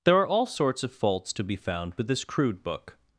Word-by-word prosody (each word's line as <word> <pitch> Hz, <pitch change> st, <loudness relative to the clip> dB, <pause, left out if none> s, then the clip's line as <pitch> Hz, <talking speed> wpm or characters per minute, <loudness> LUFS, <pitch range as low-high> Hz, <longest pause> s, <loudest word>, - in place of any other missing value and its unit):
There 175 Hz, +1 st, +9 dB
are 195 Hz, -, +6 dB
all 220 Hz, +7 st, +3 dB
sorts 135 Hz, -, 0 dB
of 130 Hz, -2 st, -3 dB
faults 95 Hz, -7 st, 0 dB
to 110 Hz, -, -3 dB
be 100 Hz, +1 st, -3 dB
found 85 Hz, -2 st, -5 dB
with 110 Hz, +4 st, -4 dB
this 135 Hz, 0 st, +1 dB
crude 120 Hz, -, -1 dB
book. -, -, -7 dB
125 Hz, 245 wpm, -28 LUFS, 95-150 Hz, -, There